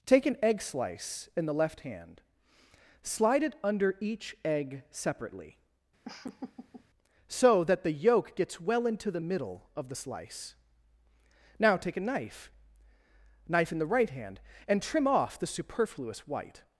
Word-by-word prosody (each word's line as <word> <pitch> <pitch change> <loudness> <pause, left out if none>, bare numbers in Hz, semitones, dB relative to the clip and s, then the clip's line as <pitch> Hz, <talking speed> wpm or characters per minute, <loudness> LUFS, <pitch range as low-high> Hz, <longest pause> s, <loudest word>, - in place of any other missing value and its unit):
Take 260 +2 +7
an 280 -5 +1
egg 220 -1 +4
slice - - -6
in 170 - +1
the 150 - -2
left 160 +1 0
hand, 85 - -13 0.8
slide 240 +7 +3
it 310 - -1
under 200 -2 +1
each 215 0 -5
egg 145 -4 -2
separately, - - -7 1.7
so 230 -9 +6
that 185 -1 +2
the 165 - +1
yolk 230 +11 +4
gets 185 0 -3
well 235 +6 +1
into 220 -2 -2
the 175 -3 -4
middle 165 - -5
of 145 -3 -8
the 135 - -9
slice. 120 - -10 1.0
Now 215 -4 +6
take 175 +1 -6
a - - -2
knife 200 - -5 1.0
knife 170 0 +3
in 165 - -3
the 155 - 0
right 235 +3 +3
hand 95 -8 -12 0.3
and 200 -1 +3
trim 315 -3 +1
off 275 - +3
the 180 - -4
superfluous 170 - -4
white. - - -8
185 Hz, 145 wpm, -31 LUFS, 150-225 Hz, 1.7 s, Take